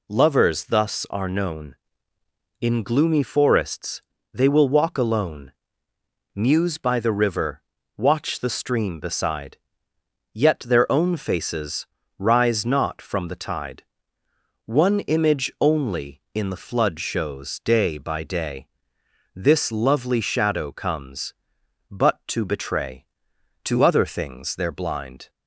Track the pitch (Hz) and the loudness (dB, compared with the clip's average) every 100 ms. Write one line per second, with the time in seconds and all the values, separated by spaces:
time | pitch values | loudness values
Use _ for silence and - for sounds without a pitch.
0 | _ 107 156 139 95 80 - 110 107 - | _ 4 4 6 4 2 0 2 2 -4
1 | - 98 92 98 95 78 73 - _ _ | -6 -4 -2 0 -2 -4 -10 -16 _ _
2 | _ _ _ _ _ _ 117 117 104 120 | _ _ _ _ _ _ -2 -2 0 2
3 | 165 156 135 147 143 95 76 - - - | 2 2 2 2 6 4 2 -10 -12 -14
4 | _ _ _ 104 135 147 139 147 165 - | _ _ _ 0 4 6 6 4 2 0
5 | 120 110 92 76 67 _ _ _ _ _ | 0 0 -2 -6 -14 _ _ _ _ _
6 | _ _ _ 98 117 160 175 147 127 123 | _ _ _ -2 2 2 2 -2 -2 0
7 | 113 101 104 90 78 71 _ _ _ - | 0 2 2 2 -4 -6 _ _ _ 0
8 | 120 151 - - 123 - - 120 104 82 | 2 2 -2 -4 -4 -4 -2 -2 -2 -4
9 | 82 - 87 76 69 - _ _ _ _ | -6 -4 -4 -4 -10 -18 _ _ _ _
10 | _ _ _ 107 151 - 120 120 - 139 | _ _ _ 2 2 2 2 2 4 2
11 | 180 170 - 90 - 80 76 - - _ | 0 -2 -2 -4 -2 -6 -6 -10 -14 _
12 | _ _ 101 120 123 110 110 139 107 - | _ _ 2 2 2 0 -2 0 -2 -6
13 | - 101 87 87 - 82 71 67 _ _ | -6 -4 -4 -8 -6 -6 -8 -14 _ _
14 | _ _ _ _ _ _ - 120 185 208 | _ _ _ _ _ _ -2 2 2 0
15 | - 160 160 147 - _ 147 156 127 85 | 0 2 2 2 -2 _ 2 2 0 -4
16 | 71 71 _ 110 98 92 - 120 110 78 | -6 -14 _ -4 -4 -4 -4 0 0 0
17 | - 92 78 67 71 - - 113 95 76 | -6 -4 -4 -6 -10 -8 0 2 2 -4
18 | 71 80 78 87 78 69 - _ _ _ | -6 -6 -4 -4 -4 -8 -16 _ _ _
19 | _ _ _ 98 104 156 - 110 120 143 | _ _ _ 0 4 4 2 0 0 0
20 | 123 123 - 123 104 87 73 - 95 80 | 0 -2 -2 0 0 -2 -6 -6 -4 -4
21 | 67 67 - _ _ _ _ _ _ 98 | -8 -12 -14 _ _ _ _ _ _ 0
22 | 139 - - 123 98 98 - 85 67 65 | 0 0 -6 -4 -2 -4 -2 -4 -4 -10
23 | _ _ _ _ _ _ - 123 151 151 | _ _ _ _ _ _ -4 2 4 4
24 | 92 - 73 64 65 - 87 82 87 73 | 0 -4 -8 -10 -12 -4 -6 -4 -6 -6
25 | 67 65 - _ | -8 -16 -20 _